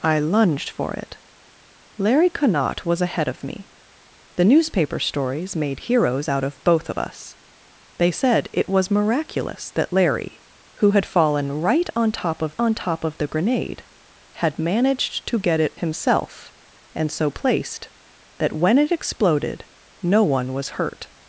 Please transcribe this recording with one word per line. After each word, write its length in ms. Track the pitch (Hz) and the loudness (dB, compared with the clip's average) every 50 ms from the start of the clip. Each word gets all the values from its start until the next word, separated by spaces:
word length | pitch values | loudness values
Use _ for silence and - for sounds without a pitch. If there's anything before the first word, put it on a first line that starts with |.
| - | 0
I 140 | 160 156 | 2 0
lunged 540 | 151 151 156 190 220 220 180 151 - - - | 2 0 2 2 4 4 4 2 0 -4 -8
for 220 | - - 143 - 50 | -6 -6 -6 -4 -6
it. 240 | - - - - - - - - - - - - _ - - - - - _ - | -8 -10 -12 -16 -20 -20 -20 -20 -20 -20 -20 -20 _ -20 -20 -20 -20 -20 _ -6
Larry 320 | - 190 214 247 294 349 359 | -2 0 2 4 4 4 2
Connaught 560 | - - 294 240 175 147 131 95 - - - | 2 2 0 2 2 2 0 -2 -2 -4 -2
was 160 | 170 170 170 | -2 0 0
ahead 260 | 180 175 - - 151 | 0 -2 0 -2 -2
of 160 | - 127 - - | -2 -4 -6 -8
me. 260 | 135 - - 190 - - - - - - - - - - - - - - | -10 -10 -10 -14 -18 -20 -20 -20 -20 -20 -20 -20 -20 -20 -20 -20 -10 0
The 100 | - 175 | 2 6
newspaper 520 | 202 269 320 311 - - 202 156 - - | 6 6 6 4 2 0 0 0 0 0
stories 580 | - - - - 147 135 127 131 151 180 190 - | -4 -4 -4 -2 -2 -2 -2 -2 -4 -6 -6 -4
made 260 | 160 151 143 135 - | -4 -2 -2 -4 -6
heroes 460 | - - 247 247 180 123 127 135 147 | -2 0 2 2 2 2 0 -2 -2
out 160 | - 139 139 135 | -2 -2 0 -2
of 200 | 143 - - - | -2 -6 0 2
both 260 | 180 170 156 - - | 2 2 2 2 -4
of 80 | - | -6
us. 380 | - - - - - - - - _ _ - _ _ - - - - - _ _ - | -4 -6 -6 -8 -16 -18 -20 -20 _ _ -20 _ _ -20 -20 -20 -20 -20 _ _ 0
They 100 | 175 180 | 0 0
said 400 | 165 - - 254 226 151 - - | 2 0 2 2 2 2 0 0
it 160 | - - - | -4 -4 -2
was 220 | - 190 190 185 - | 2 2 0 2 2
miraculous 800 | 202 208 208 214 226 277 - - - 135 - - - - - - | 0 0 2 2 0 -2 -2 -4 -4 -4 -4 -4 -8 -10 -14 -6
that 220 | - 160 156 - 175 | -4 -4 -2 0 2
Larry, 500 | 190 185 156 120 92 50 - - - - _ - - _ - _ | 2 2 2 2 -2 -4 -8 -14 -18 -20 _ -20 -20 _ -20 _
who 160 | - 214 202 | 2 2 4
had 140 | 196 208 - | 4 2 0
fallen 460 | - - 180 160 151 147 147 143 139 | 2 2 2 2 2 2 0 -2 -2
right 360 | 139 151 160 185 240 330 349 - - | -4 -2 0 0 0 0 -2 -2 -2
on 160 | 233 226 220 | -2 -2 -2
top 300 | 220 - - 175 - - | -2 -2 -4 -4 -2 -2
of 160 | 160 156 - - | -4 -4 -2 -2
on 160 | 233 226 220 | 0 0 0
top 300 | - - 180 165 - - | -2 -2 -4 -4 -2 -2
of 160 | 160 151 - | -6 -4 -4
the 80 | 151 | -6
grenade, 560 | 143 - 156 170 226 262 196 - - - - - _ - - _ _ _ _ - _ - | -4 -2 -2 0 0 0 -2 -2 -4 -8 -12 -14 _ -20 -20 _ _ _ _ -20 _ -6
had 240 | - - 156 147 - | -2 -2 -2 0 0
managed 680 | 160 170 190 226 254 - 269 - - - - - - - | -2 0 2 2 2 2 2 0 -4 -6 -6 -10 -6 -4
to 120 | - 214 | -4 0
get 200 | 185 180 165 156 | 0 0 2 2
it 140 | 156 - - | 0 0 0
himself 760 | - - 160 156 - - 269 208 - - - - - - - - - - - - - - _ - | -2 -4 -4 -4 -2 0 2 2 2 0 -4 -14 -20 -20 -20 -20 -20 -20 -20 -20 -20 -20 _ -4
and 160 | 160 156 151 | -4 -4 -4
so 200 | - - 156 147 | -2 -2 -2 -2
placed 580 | - - - 269 202 139 143 - - - - - - - - - - - - - - | -2 0 0 0 0 0 -2 -6 -12 -14 -16 -18 -20 -20 -20 -20 -20 -20 -20 -20 -4
that 160 | - 160 - | -2 -2 0
when 240 | - 156 160 185 233 | 2 2 2 4 4
it 140 | 277 302 302 | 4 4 2
exploded 760 | 349 311 - - - - 220 175 156 147 - - - - - - - - - - - - | 0 -4 -4 -10 -4 0 2 2 2 2 -2 -4 -6 -8 -14 -20 -20 -20 -20 -20 -14 -6
no 200 | - 175 190 220 | -2 2 4 4
one 300 | 214 156 135 127 127 127 | 4 4 2 0 -2 -2
was 180 | 131 135 139 - | -4 -6 -6 -6
hurt. 380 | - - 170 - - - - - - - - | -6 -4 -4 -4 -6 -10 -18 -18 -18 -20 -20